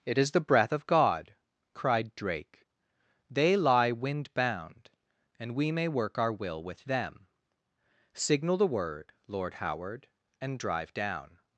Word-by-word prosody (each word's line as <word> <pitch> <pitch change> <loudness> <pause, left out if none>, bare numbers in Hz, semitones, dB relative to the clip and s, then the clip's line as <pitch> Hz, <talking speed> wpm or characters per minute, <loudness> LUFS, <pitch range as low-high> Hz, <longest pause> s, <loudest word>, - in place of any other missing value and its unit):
"It 120 - -2
is 135 +1 +4
the 180 - +4
breath 155 - +5
of 150 -1 -2
God," - - +4 0.4
cried 110 -1 0
Drake; - - -6 0.6
"they 165 +8 +5
lie 125 -8 +5
Wind 135 +4 -4
bound, 120 -10 -3 0.5
and 115 +1 -8
we 150 +3 +1
may 165 0 0
work 120 -8 -2
our 115 -1 +2
will 90 -7 -7
with 90 +7 -12
them. 125 -7 -3 0.9
Signal 160 +5 +2
the 205 0 +5
word, 75 - -5
Lord 95 -3 -5
Howard, - - -6 0.3
and 130 -1 -6
drive 80 -7 -4
down!" 90 -6 -5
120 Hz, 145 wpm, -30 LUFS, 100-145 Hz, 0.9 s, breath